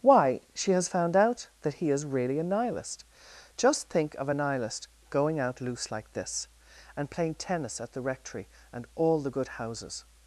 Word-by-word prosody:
"Why, 235 - +8
she 195 - +2
has 180 -1 +4
found 175 -1 +1
out 225 +5 +5
that 150 -3 -2
he 160 -5 0
is 140 +2 +1
really 135 0 0
a - - 0
Nihilist 215 +7 -2 0.5
just 270 +4 +4
think 155 -4 +1
of 135 +2 -5
a - - +4
Nihilist 140 -6 -1 0.2
going 150 +2 +2
out 125 -1 -2
loose 125 -2 -5
like 110 0 -8
this, - - -4 0.5
and 145 -1 -5
playing 165 -2 -1
tennis 155 - -4
at 115 0 -9
the 130 - -7
rectory 130 0 -6 0.2
and 120 -1 -10
all 160 -1 +4
the 140 -1 -3
good 130 0 -3
houses! 115 - -8
145 Hz, 185 wpm, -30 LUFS, 130-175 Hz, 0.5 s, Why